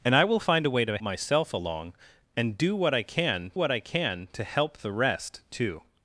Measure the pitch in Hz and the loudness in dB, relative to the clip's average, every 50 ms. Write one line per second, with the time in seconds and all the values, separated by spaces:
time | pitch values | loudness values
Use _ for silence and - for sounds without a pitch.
0 | _ - 127 139 175 208 233 214 - - 165 165 151 143 127 123 117 110 107 101 | _ 6 6 6 6 6 2 2 2 2 2 4 2 2 2 2 0 0 -2 -2
1 | 107 104 95 - - - 143 156 160 - - 95 87 85 82 80 80 85 - _ | -2 -4 -4 -4 -2 2 2 2 2 0 -4 -4 -4 -4 -4 -6 -8 -10 -14 _
2 | - - - _ _ _ _ 120 117 117 107 98 156 180 208 202 180 156 135 120 | -20 -20 -20 _ _ _ _ -2 -2 -2 0 0 0 0 2 2 0 2 2 0
3 | 104 - - 170 170 156 101 90 87 92 _ 185 170 139 127 113 - - - 170 | -2 -2 -2 0 0 0 -2 -2 -6 -6 _ -2 0 0 0 -2 -4 -4 -4 -2
4 | 170 117 92 90 87 - - - 107 - - 143 151 151 - - - 107 101 110 | -2 -2 -4 -6 -8 -12 -8 -8 -8 -2 0 0 0 0 -4 -8 -6 -4 0 2
5 | 127 131 95 - - - - - _ _ - - 123 104 82 73 - _ _ _ | 2 2 2 -2 -6 -12 -14 -16 _ _ -6 -4 -2 -2 -4 -6 -14 _ _ _